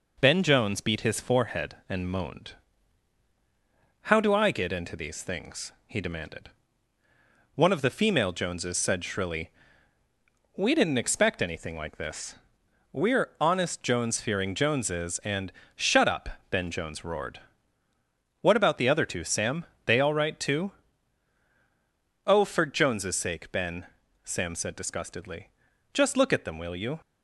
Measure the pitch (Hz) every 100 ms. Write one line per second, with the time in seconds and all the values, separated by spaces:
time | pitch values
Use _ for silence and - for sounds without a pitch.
0 | _ _ 131 180 160 135 104 101 - 110
1 | 117 - - 127 117 85 73 - - 95
2 | 90 92 80 50 - - _ _ _ _
3 | _ _ _ _ _ _ _ _ _ _
4 | - 220 214 202 208 - 90 90 85 82
5 | 76 - - 82 - - - _ _ 107
6 | 90 82 78 - - _ _ _ _ _
7 | _ _ _ _ _ - 165 180 127 -
8 | 214 170 95 87 90 87 90 87 - 92
9 | - - 90 80 80 _ _ _ _ _
10 | _ _ _ _ _ - 202 330 185 127
11 | - - 220 - 87 82 90 82 73 -
12 | 78 - - - _ _ _ _ _ 131
13 | 196 254 - _ 156 185 175 - - 120
14 | 117 107 - 101 95 92 147 147 107 87
15 | 85 - 104 98 95 - - - - 269
16 | 240 87 - - _ 95 87 82 80 78
17 | 85 80 65 - - _ _ _ _ _
18 | _ _ _ _ 175 220 190 - 123 151
19 | 113 120 - - 110 160 - _ - 117
20 | 147 151 151 156 - 143 196 _ _ _
21 | _ _ _ _ _ _ _ _ _ _
22 | _ _ - 208 196 - 156 - 147 110
23 | 92 - 95 82 - 98 90 85 85 _
24 | _ _ - - 87 85 92 82 92 92
25 | - 92 98 82 - _ _ _ _ -
26 | 285 254 262 - - 80 85 90 110 160
27 | _ _